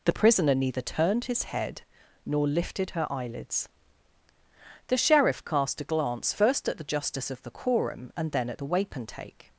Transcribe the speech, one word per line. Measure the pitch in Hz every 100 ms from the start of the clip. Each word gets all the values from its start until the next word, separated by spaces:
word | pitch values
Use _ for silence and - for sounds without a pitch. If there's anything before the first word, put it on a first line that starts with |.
The | -
prisoner | - 214 226 151
neither | 135 131 127
turned | - - 170 233
his | 240 240
head | - - - - - _ - _
nor | - 147 147
lifted | 151 180 - 185
her | 175 156
eyelids. | 139 123 120 127 - - _ _ _ _ _ _ _ _ _ - - -
The | 254
sheriff | - 302 202 -
cast | - 151 139 -
a |
glance | 147 160 135 120 -
first | - 214 277 -
at | -
the |
justice | 147 147 - 135 -
of | 131
the | 123
quorum | - 254 240 120 110 123
and | - 160
then | 143 120
at | -
the | 139
wapentake. | 175 202 - 113 - 101 _ -